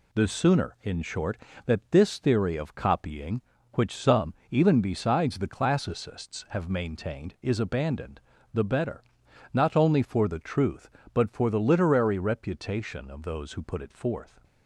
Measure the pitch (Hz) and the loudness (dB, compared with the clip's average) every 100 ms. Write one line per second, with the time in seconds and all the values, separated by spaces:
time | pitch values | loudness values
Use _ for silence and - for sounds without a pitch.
0 | _ - 107 - 165 180 78 _ 104 87 | _ 0 0 4 4 4 2 _ -4 -4
1 | 82 92 92 107 - - - 113 _ 180 | -4 -4 -4 -6 -14 -12 0 0 _ 4
2 | 208 - 147 113 95 78 76 - 98 87 | 4 2 2 2 2 -2 -6 -2 0 0
3 | - 73 73 123 _ _ _ - 117 - | -2 -10 -6 -8 _ _ _ -2 -2 0
4 | - 120 80 - _ 131 180 135 95 90 | 4 4 2 -10 _ 2 4 4 2 -2
5 | 117 135 156 95 98 - 127 143 - - | 0 0 0 -4 -8 -2 -2 -2 -4 -10
6 | - - - - - 104 85 92 85 80 | -12 -16 -16 -16 -8 -8 -4 -4 -4 -8
7 | - 69 87 - - 110 113 123 160 135 | -10 -10 -12 -8 -2 -2 0 -2 -2 -4
8 | - - _ _ _ 113 104 135 165 - | -8 -18 _ _ _ -2 0 -2 -4 -10
9 | _ _ _ - - - 156 156 160 147 | _ _ _ -20 -4 0 2 4 4 4
10 | 123 120 104 82 - - 131 - - - | 2 0 0 -2 -4 0 0 -2 -18 -20
11 | - - 113 - 120 107 110 170 175 135 | -4 0 0 0 0 2 2 4 4 4
12 | 110 98 98 110 - - - 104 113 73 | 2 0 -2 -4 -6 -8 -6 -6 -6 -12
13 | 67 71 80 80 73 - 78 85 69 - | -12 -10 -8 -8 -8 -10 -8 -8 -10 -6
14 | 123 101 - - _ _ | -6 -6 -10 -20 _ _